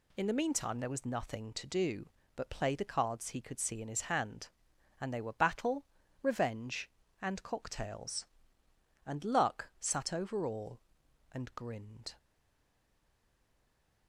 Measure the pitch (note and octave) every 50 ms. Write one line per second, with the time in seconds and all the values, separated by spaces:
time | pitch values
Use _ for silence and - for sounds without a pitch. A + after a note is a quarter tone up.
0 | _ _ - - G3 G#3 A3+ C4 D#4+ D#4+ C#4+ - - A2+ A2+ A#2+ B2 B2 C3+ C3+
1 | - B2 B2 A#2 - - - A2 A2 A2 - - - C#3 - F#3 F#3 D#3 G#2+ G2
2 | - - _ _ _ _ _ - C3 _ - - D3 C3+ C#3+ - G3+ - - -
3 | B2 A2+ A#2 A2+ - - - B2+ - - C3+ - - - A#2+ A2 A2 A2 A2+ -
4 | - - F3 D#3 A2+ G#2 G#2+ A2 - - _ _ _ _ _ _ _ _ _ -
5 | C#3 C3 B2 A#2+ A2 A2+ A2 _ E3 E3+ - - - A#3+ C4 C#4+ - _ _ -
6 | _ _ _ - - C4+ A#3+ - F3 B2 A2+ A2 A#2 B2+ - - - _ _ _
7 | _ _ _ _ G3+ F#3+ F#3+ F#3 - - A#3 - - - - - G#2 G#2 G#2+ G#2+
8 | - - - - - _ _ - - - _ _ _ _ _ _ _ _ _ _
9 | - C#3+ C#3+ C#3+ D#3+ G#3+ B3+ B3+ E3 A2+ - - - - _ - - - - D3
10 | C3 - F3 E3 F#3+ G3 A3 G#3 E3+ B2 A2 A2 G#2 A2 A#2+ - _ _ _ _
11 | _ _ _ _ _ - - C3 B2 - - - A#2+ A#2+ A2+ G#2 G#2 G#2 A2 A2+
12 | A#2 - - - _ _ _ _ _ _ _ _ _ _ _ _ _ _ _ _
13 | _ _ _ _ _ _ _ _ _ _ _ _ _ _ _ _ _ _ _ _
14 | _